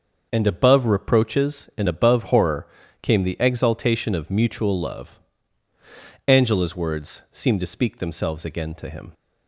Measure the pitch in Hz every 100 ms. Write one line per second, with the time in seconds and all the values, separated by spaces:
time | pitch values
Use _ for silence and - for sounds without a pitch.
0 | _ _ _ 117 104 87 123 135 123 101
1 | - 117 117 139 143 143 - - 95 80
2 | 117 123 - 120 85 73 - _ _ _
3 | - 107 92 - 127 127 120 113 123 113
4 | - 90 73 98 117 - 104 92 76 50
5 | 64 _ _ _ _ _ _ _ - -
6 | - - - 131 120 101 87 87 82 78
7 | 76 - _ - 135 101 87 - 120 _
8 | 85 - 90 80 82 85 80 80 71 76
9 | 50 _ _ _